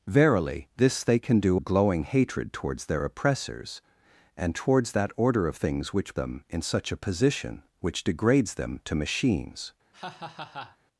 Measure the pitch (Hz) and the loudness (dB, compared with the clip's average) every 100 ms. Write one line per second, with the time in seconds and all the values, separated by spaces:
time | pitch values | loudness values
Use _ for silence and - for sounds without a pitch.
0 | - 113 156 104 73 73 - - 127 - | 4 6 6 4 0 -6 -12 2 2 2
1 | - 120 - 113 95 90 - 95 101 85 | 0 0 4 4 6 2 2 4 4 2
2 | 73 135 127 - 57 - 73 64 - 76 | 0 2 2 -2 -6 -6 -6 -6 -4 -2
3 | 69 - 143 135 - 58 - - _ _ | -2 -2 0 0 -6 -12 -14 -16 _ _
4 | _ _ _ - 87 - - 131 120 107 | _ _ _ -4 -4 -2 2 2 2 -2
5 | 101 - 123 117 82 - 85 71 71 98 | -2 0 2 2 0 -2 -2 -2 -2 -4
6 | - - 65 64 _ 85 - 104 - - | -4 -6 -6 -8 _ -6 -2 -4 -4 -6
7 | 104 87 135 - - 53 _ _ 90 - | -6 0 0 0 -8 -12 _ _ -6 -2
8 | - 82 110 139 107 - 62 69 - 80 | -4 0 4 4 2 -6 -6 -8 -4 -2
9 | 73 - 135 82 - - - _ _ _ | -2 0 0 0 -4 -14 -16 _ _ _
10 | 185 - 165 - 123 143 120 _ _ | -16 -14 -16 -14 -14 -14 -16 _ _